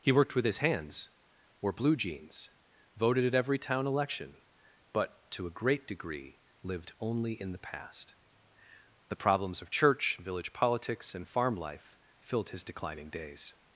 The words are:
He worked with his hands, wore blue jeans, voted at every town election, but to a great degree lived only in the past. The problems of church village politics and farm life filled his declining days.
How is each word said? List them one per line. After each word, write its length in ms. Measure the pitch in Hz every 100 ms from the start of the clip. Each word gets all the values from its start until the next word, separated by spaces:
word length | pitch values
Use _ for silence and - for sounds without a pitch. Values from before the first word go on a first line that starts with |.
He 100 | -
worked 240 | 131 143
with 100 | 127
his 120 | 113 98
hands, 540 | 156 107 76 - - _ _ _ _ _
wore 100 | 101
blue 240 | 92 135
jeans, 540 | 147 101 73 76 - - _ _ _ _ -
voted 260 | 113 127
at 120 | 123
every 240 | 127 127 139
town 260 | - 131
election, 520 | 139 139 143 - 71 71 _ _ - _ _
but 380 | 110 98 - _
to 140 | -
a 60 | 87
great 340 | 85 120 139 -
degree 520 | 95 85 73 67 - _ _
lived 300 | 92 90 82 -
only 400 | 113 117 117 110
in 120 | 95
the 80 | 90
past. 560 | - 76 80 - - - _ _ _ - - - - _ _
The 60 |
problems 460 | - 104 95 95 90
of 80 | 90
church 480 | - 147 131 - -
village 360 | 90 90 -
politics 600 | - 120 120 - 117 -
and 140 | 90 87
farm 280 | 123 123
life 420 | 98 80 73 - - _ _
filled 320 | - 120 101
his 140 | 90
declining 460 | - - 82 76 76
days. 440 | 82 78 71 - - _